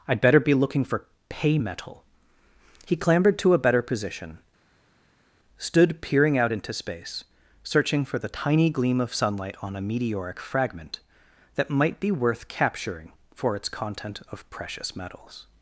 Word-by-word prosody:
I'd 130 - 0
better 130 +4 +9
be 145 -1 +3
looking 135 0 +2
for - - -4 0.2
pay 155 0 +1
metal!" 150 - -5 0.8
He 175 - 0
clambered 175 +5 +4
to 185 -2 +5
a 175 - +5
better 125 -1 +4
position; 100 -9 -7 1.2
stood 170 0 +3
peering 145 -1 +3
out 120 -2 +2
into 110 -4 -5
space, 85 0 -8 0.4
searching 150 -1 +2
for - - -4
the - - -7
tiny 155 +3 +2
gleam 125 -4 0
of 125 -1 -2
sunlight 100 -2 -1
on 100 -1 -8
a - - -7
meteoric 105 -4 -4
fragment 105 - -4 0.6
that - - -1
might 145 +3 +1
be 200 +1 0
worth 120 - -1
capturing - - -3 0.2
for - - -2
its 100 - -4
content 105 0 -8
of - - -14
precious - - -8
metals. - - -14
125 Hz, 155 wpm, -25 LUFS, 105-150 Hz, 1.2 s, better